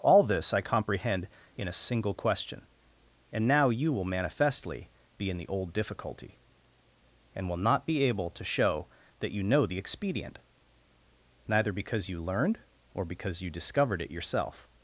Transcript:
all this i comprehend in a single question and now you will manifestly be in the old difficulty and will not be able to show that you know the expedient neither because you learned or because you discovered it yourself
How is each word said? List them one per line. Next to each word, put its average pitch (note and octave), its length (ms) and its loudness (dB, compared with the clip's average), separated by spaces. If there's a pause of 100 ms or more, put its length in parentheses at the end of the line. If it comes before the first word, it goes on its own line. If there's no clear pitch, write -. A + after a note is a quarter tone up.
all D3 220 8
this G2+ 280 2
i G2+ 100 2
comprehend G2+ 640 0 (300)
in G2 100 -4
a F2 60 -4
single G#2 420 0
question - 480 -2 (680)
and A2+ 160 0
now C#3 220 4
you C3+ 240 0
will G2+ 100 -2
manifestly F#2 840 -2 (280)
be G2 120 -2
in F2+ 80 -4
the F2 100 -8
old F#2+ 260 -4
difficulty - 640 -6 (960)
and G2 120 -6
will F2 100 -2
not A2+ 280 2
be D#3 180 0
able G2+ 280 0
to - 120 -14
show F2+ 440 0 (320)
that - 120 -4
you G2+ 120 -4
know A#2 240 4
the F2+ 120 -4
expedient - 640 -4 (1080)
neither G#2+ 240 2
because F#2+ 340 -4
you F2 160 -6
learned A2+ 360 0 (340)
or F#2 100 -4
because F2 380 -6
you F#2 80 -6
discovered F#2 520 0
it - 80 -6
yourself - 600 -4 (140)